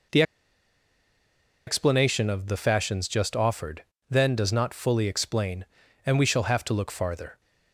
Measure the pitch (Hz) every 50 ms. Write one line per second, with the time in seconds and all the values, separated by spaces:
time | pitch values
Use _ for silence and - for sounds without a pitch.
0 | _ _ - 147 156 _ _ _ _ _ _ _ _ _ _ _ _ _ _ _
1 | _ _ _ _ _ _ _ _ _ _ _ _ _ - - - - 147 131 127
2 | 139 127 - - 110 104 101 95 95 101 104 - - 117 107 107 - - 104 92
3 | 90 - - 110 98 - - 120 110 113 110 - - 78 80 - - _ _ _
4 | _ _ 123 135 135 135 127 113 104 95 110 117 120 123 - - - 127 120 113
5 | 107 101 95 - - - - 113 104 92 92 92 98 _ _ _ _ _ _ _
6 | _ 139 135 139 143 131 - 127 101 117 123 117 - - 117 104 98 - - -
7 | 92 87 87 80 85 - - _ _ _ _ _ _ _